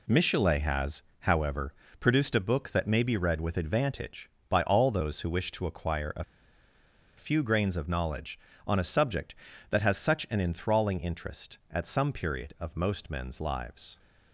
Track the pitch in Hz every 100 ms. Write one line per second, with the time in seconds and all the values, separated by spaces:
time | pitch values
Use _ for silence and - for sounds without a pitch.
0 | - 131 170 165 95 73 73 67 69 -
1 | _ _ - 82 73 69 69 _ - -
2 | 117 131 143 113 95 113 - 98 101 110
3 | 120 110 87 78 82 90 78 110 139 -
4 | - - - _ _ 92 - 101 131 98
5 | 78 76 85 87 - - 87 - - 78
6 | 76 - - _ _ _ _ _ _ _
7 | _ - - 151 120 110 98 90 78 87
8 | 82 73 - - - - - 101 90 -
9 | 147 87 - - - - - 113 104 98
10 | - 156 - 107 87 85 - 107 104 92
11 | 87 85 - - - - _ 82 - -
12 | 143 - 82 67 - - 85 80 92 98
13 | - 71 64 64 78 65 60 - - -
14 | _ _ _